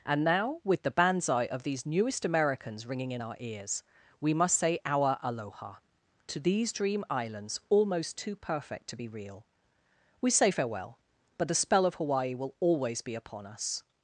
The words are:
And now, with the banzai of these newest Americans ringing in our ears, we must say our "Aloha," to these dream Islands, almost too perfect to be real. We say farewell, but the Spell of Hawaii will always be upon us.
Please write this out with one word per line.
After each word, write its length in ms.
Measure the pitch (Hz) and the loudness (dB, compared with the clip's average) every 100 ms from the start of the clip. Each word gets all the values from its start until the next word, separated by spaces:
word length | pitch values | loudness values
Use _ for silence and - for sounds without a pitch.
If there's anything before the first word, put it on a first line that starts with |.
And 180 | - 147 | 0 2
now, 340 | 160 180 233 330 | 4 2 0 -4
with 200 | 196 180 | 0 2
the 80 | 135 | 2
banzai 540 | - 180 185 165 123 | 4 4 4 2 2
of 180 | 120 131 | 0 -2
these 220 | 143 131 | -4 -4
newest 400 | 151 165 240 - | -2 0 0 0
Americans 600 | 180 165 151 131 - 107 | 0 2 2 0 -6 -10
ringing 260 | 117 131 127 | -8 -6 -4
in 120 | 123 | -4
our 140 | 117 110 | -6 -8
ears, 440 | 120 104 101 - _ _ _ _ | -8 -8 -6 -8 _ _ _ _
we 120 | 151 | 0
must 240 | 156 175 - | 4 4 4
say 220 | 165 170 | 2 0
our 320 | 143 143 139 131 | 0 2 2 0
"Aloha," 540 | 127 117 104 - 104 98 _ _ _ _ - | -4 -4 -8 -10 -14 -14 _ _ _ _ -10
to 120 | 156 | -2
these 320 | 151 208 226 | 0 2 -2
dream 320 | - 202 208 - | -2 0 0 -2
Islands, 500 | 135 113 104 104 - _ | -4 -4 -8 -8 -10 _
almost 480 | 208 208 180 160 - | 4 4 0 -2 -8
too 200 | - 202 | -8 -8
perfect 500 | - 151 - - - | -4 -4 -4 -12 -10
to 80 | |
be 120 | 117 117 | -12 -10
real. 360 | 110 101 101 - _ _ _ _ _ _ _ | -10 -12 -14 -18 _ _ _ _ _ _ _
We 80 | 254 | 2
say 220 | - 220 | 4 4
farewell, 500 | 175 127 101 104 - _ _ _ - | 4 -2 -4 -8 -14 _ _ _ -4
but 100 | 165 | 0
the 80 | |
Spell 300 | 165 - 196 | 0 4 4
of 100 | 185 | 4
Hawaii 400 | - 147 135 131 | 0 0 0 0
will 200 | 127 135 _ | -4 -8 _
always 420 | 175 160 123 117 | 4 4 2 -4
be 140 | - | -6
upon 320 | 113 - 104 101 | -8 -8 -12 -12
us. 380 | 107 - - _ _ | -8 -6 -6 _ _